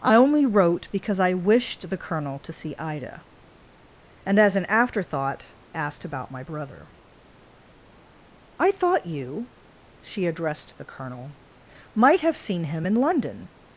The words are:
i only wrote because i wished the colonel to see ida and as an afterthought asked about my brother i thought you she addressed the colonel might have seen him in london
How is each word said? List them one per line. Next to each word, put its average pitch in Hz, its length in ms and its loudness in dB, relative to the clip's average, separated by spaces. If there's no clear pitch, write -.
i 214 120 6
only 277 320 6
wrote 185 440 4
because 196 280 -2
i 185 160 2
wished 190 540 0
the 180 80 -4
colonel 143 420 -6
to - 140 -12
see 151 260 -10
ida 151 440 -8
and 196 140 4
as 202 160 4
an 185 100 0
afterthought 185 880 -2
asked 147 280 -6
about 139 280 -8
my 131 100 -10
brother 131 540 -12
i 370 100 6
thought 370 340 0
you 156 440 -6
she - 240 -4
addressed 160 520 -4
the 139 80 -14
colonel 127 480 -12
might 269 260 6
have 320 160 0
seen 175 280 -4
him 160 220 -4
in 190 80 2
london 233 560 0